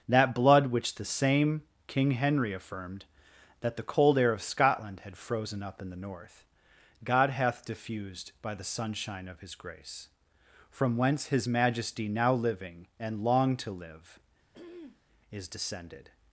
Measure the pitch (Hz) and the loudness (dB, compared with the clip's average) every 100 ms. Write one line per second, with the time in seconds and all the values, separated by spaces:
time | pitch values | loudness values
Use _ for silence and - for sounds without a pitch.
0 | - 127 131 123 131 143 135 120 - - | 6 6 6 6 8 8 6 -2 -2 -8
1 | 101 - 135 143 151 156 - _ - 139 | -8 0 2 4 2 0 -8 _ -4 0
2 | 139 120 143 147 113 95 - 95 90 95 | 2 2 2 2 0 -4 -8 -10 -8 -12
3 | - _ _ - - _ 120 - - - | -14 _ _ -20 -20 _ -6 -4 -4 4
4 | 147 135 120 104 - - 139 - 107 95 | 6 6 2 2 -6 4 4 4 -6 -12
5 | 101 92 - 113 110 104 101 - 95 90 | -14 -16 -6 -4 -4 -8 -10 -10 -12 -10
6 | 98 87 98 - _ _ _ _ _ _ | -10 -10 -16 -20 _ _ _ _ _ _
7 | 110 127 139 123 127 - - 110 - 110 | 0 2 2 2 0 -2 -10 -10 -8 -8
8 | 98 92 - _ 113 101 92 - 110 104 | -8 -12 -16 _ -10 -8 -8 -6 -4 -6
9 | - 95 92 90 90 - 87 80 - - | -8 -10 -10 -14 -16 -14 -14 -14 -16 -18
10 | - _ _ _ _ - _ - 131 117 | -18 _ _ _ _ -20 _ -2 0 2
11 | 127 147 - 131 107 120 123 117 110 - | 2 2 0 -2 0 2 2 2 -6 -6
12 | 107 107 120 127 117 98 92 85 90 _ | -4 2 2 4 0 -2 -10 -14 -20 _
13 | 113 110 110 127 131 127 - 92 82 80 | -8 -4 2 2 2 0 -6 -10 -12 -16
14 | 82 - _ _ _ - 339 349 285 _ | -20 -20 _ _ _ -20 -18 -18 -20 _
15 | _ _ _ 104 87 - - 92 85 80 | _ _ _ -14 -12 -10 -8 -10 -12 -18
16 | - _ _ | -20 _ _